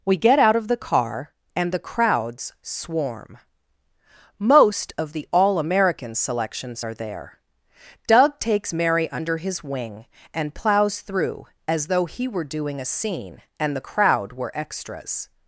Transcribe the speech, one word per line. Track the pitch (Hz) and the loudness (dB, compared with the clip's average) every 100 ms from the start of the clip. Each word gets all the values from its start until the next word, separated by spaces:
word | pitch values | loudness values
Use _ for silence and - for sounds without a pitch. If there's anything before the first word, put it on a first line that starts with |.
We | - 190 | 0 2
get | 220 285 | 4 6
out | 220 | 6
of | 226 214 | 4 0
the | 240 | -4
car | - 147 113 117 147 _ _ | 2 0 0 -6 -8 _ _
and | - 175 | -4 -2
the | 175 | -4
crowds | - - 226 131 113 120 - _ | -4 0 2 2 -2 -8 -14 _
swarm. | - - - 160 139 113 - 113 _ _ _ _ _ _ _ _ _ _ | -14 -12 -6 -4 -2 -6 -14 -20 _ _ _ _ _ _ _ _ _ _
Most | 208 294 214 - - - | 6 8 6 2 -8 -6
of | 156 | -4
the | 156 - | -6 0
"all | 175 196 190 | 4 4 2
American" | 151 190 190 - 120 | 0 2 2 0 -6
selections | 113 - 120 110 - 127 117 | -6 -4 -2 -4 -6 -10 -8
are | 113 | -8
there. | 113 110 92 71 _ _ _ _ _ - - - | -8 -8 -8 -12 _ _ _ _ _ -20 -16 4
Doug | 226 285 - | 6 6 2
takes | 226 208 - | -2 -2 -2
Mary | 165 165 165 165 | -2 0 0 0
under | 127 160 165 | -4 -4 -4
his | 180 180 | -4 -8
wing | 143 135 113 104 117 _ - | -6 -6 -6 -10 -18 _ -10
and | 165 151 | -6 -6
plows | - 220 208 208 - | -2 2 2 2 -2
through | - 190 139 - - _ - | -6 -2 -2 -4 -14 _ -4
as | 165 151 | -4 0
though | 185 | 0
he | 170 - 254 | 0 -4 -4
were | 202 147 156 | -4 -4 -4
doing | 147 139 | -6 -6
a | |
scene | 131 - 214 165 95 76 _ _ | -8 -6 -6 -6 -8 -16 _ _
and | 151 | -4
the | 139 - | -4 -6
crowd | - 196 123 101 | 2 4 4 0
were | 123 127 143 | -6 -6 -6
extras. | 156 - - 87 - - - _ | -8 -12 -10 -12 -10 -12 -12 _